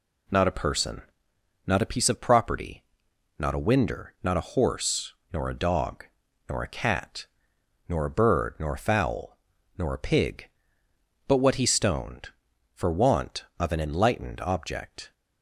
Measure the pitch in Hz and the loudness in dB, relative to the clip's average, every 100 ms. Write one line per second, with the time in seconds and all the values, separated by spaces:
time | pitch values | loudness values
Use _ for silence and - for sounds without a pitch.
0 | _ _ _ 95 90 - 76 67 - 57 | _ _ _ 2 2 2 -2 -2 -4 -6
1 | - _ _ _ _ _ - 95 107 127 | -16 _ _ _ _ _ 0 0 0 0
2 | - 110 - 120 - - - - _ _ | 0 0 4 4 4 -6 -8 -14 _ _
3 | _ _ _ - 71 71 78 135 92 65 | _ _ _ -4 -2 0 2 4 2 -2
4 | - _ 92 87 - - 101 - - - | -10 _ -2 -2 0 2 2 2 -4 -4
5 | - _ _ 82 65 65 87 87 52 - | -8 _ _ -4 -4 -2 0 2 0 -6
6 | - _ _ _ - - 117 - 120 92 | -20 _ _ _ -8 -8 -6 -4 -2 -2
7 | - - - _ _ _ _ _ - 85 | -6 -16 -16 _ _ _ _ _ -6 -4
8 | 73 71 113 78 57 - 76 65 - 107 | -2 2 4 4 0 -4 -6 -4 0 2
9 | 69 55 - _ _ _ _ - 82 67 | 0 -4 -10 _ _ _ _ -6 -4 -4
10 | - 151 71 - - _ _ _ _ _ | 0 2 2 -4 -20 _ _ _ _ _
11 | _ _ - 135 131 127 123 - 107 71 | _ _ 0 4 4 2 0 2 2 0
12 | 60 62 - _ _ _ _ - 92 82 | -6 -14 -18 _ _ _ _ -4 -2 2
13 | 131 90 64 - - _ 85 82 76 76 | 2 2 -2 -10 -16 _ -2 -2 -2 2
14 | 113 - 62 57 90 92 - 62 - - | 2 0 -8 -8 -4 -4 -4 -10 -10 -18
15 | - _ _ _ | -20 _ _ _